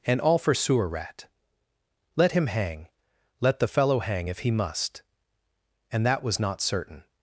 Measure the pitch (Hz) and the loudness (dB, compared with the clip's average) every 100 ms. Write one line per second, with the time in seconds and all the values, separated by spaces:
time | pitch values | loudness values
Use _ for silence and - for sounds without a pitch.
0 | - 127 156 170 - 135 - 127 90 80 | 0 2 2 2 2 0 2 2 2 -4
1 | 82 - - _ _ _ _ _ _ _ | -8 -16 -20 _ _ _ _ _ _ _
2 | _ - 175 175 139 104 92 78 82 _ | _ 2 2 4 0 -2 -2 -6 -14 _
3 | _ _ _ _ 127 - 117 - 139 131 | _ _ _ _ 0 2 0 2 2 2
4 | 110 95 87 90 120 113 90 - - - | 0 -4 -4 -2 0 0 -2 -4 -8 -10
5 | _ _ _ _ _ _ _ _ _ 113 | _ _ _ _ _ _ _ _ _ 0
6 | 117 135 123 98 101 95 - 98 80 78 | 0 0 -2 -2 -2 -2 -4 -4 -6 -16
7 | _ _ | _ _